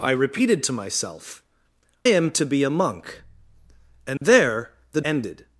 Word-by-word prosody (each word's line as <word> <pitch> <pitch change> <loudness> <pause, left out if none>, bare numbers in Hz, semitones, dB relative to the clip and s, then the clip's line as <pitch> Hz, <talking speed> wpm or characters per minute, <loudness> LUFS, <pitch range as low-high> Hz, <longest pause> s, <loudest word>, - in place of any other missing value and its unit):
I - - 0
repeated 140 - +1
to - - 0
myself, - - -6 0.6
'am 170 -8 +4
to 155 - +2
be 140 -1 0
a 135 - 0
monk,' 155 - -4 0.8
and 140 +4 -7
there 215 - +4 0.2
the 155 - -1
ended. 150 -7 -4
150 Hz, 140 wpm, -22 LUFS, 135-175 Hz, 0.8 s, am